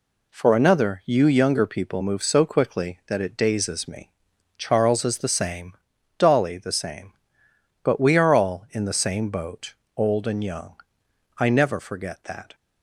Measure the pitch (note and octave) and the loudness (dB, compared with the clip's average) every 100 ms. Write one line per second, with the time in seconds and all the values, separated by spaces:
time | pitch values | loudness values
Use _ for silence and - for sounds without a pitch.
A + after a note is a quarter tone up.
0 | _ _ _ - B2 A2+ D3+ F3 G#2 F#2+ | _ _ _ 0 2 4 4 4 0 -4
1 | - B2 D3+ C3 C3 B2+ G#2 - F#2 - | -2 2 4 4 2 2 -2 -2 -6 -4
2 | G2 G2+ - D3 D#3 - B2 - F2 F2 | -4 -4 2 2 2 0 0 -4 -8 -10
3 | _ G2+ G2 - A2 G#2+ F#2+ E2 - - | _ -6 -6 0 0 0 -4 -6 -10 -14
4 | - _ _ _ _ _ - A#2 A2+ A#2+ | -20 _ _ _ _ _ -2 2 2 2
5 | B2 - B2+ - F2+ F2 F2 - _ _ | -2 -4 -4 -4 -4 -6 -14 -20 _ _
6 | _ _ E3+ C3+ F2 F2+ F#2+ - F2 D2+ | _ _ 4 4 0 -6 -8 -6 -8 -12
7 | F#2+ _ _ _ _ _ _ _ - - | -20 _ _ _ _ _ _ _ -2 2
8 | C3+ E3 E3 C3+ F#2+ F2+ - A2 G2+ - | 4 4 4 4 2 -4 -10 -6 -4 -2
9 | G#2 G2 A2 G2 E2 F2+ - _ _ - | -2 -2 -4 -6 -8 -12 -20 _ _ -2
10 | G#2+ G#2 A2 G#2 G#2 E2 F2+ - _ _ | 0 0 -2 -4 -6 -8 -12 -20 _ _
11 | _ _ _ - A#2+ A#2+ C#3+ G2+ - F#2+ | _ _ _ -2 2 2 2 -2 -8 -10
12 | F#2 D#2+ - - - - _ _ | -10 -12 -14 -14 -16 -20 _ _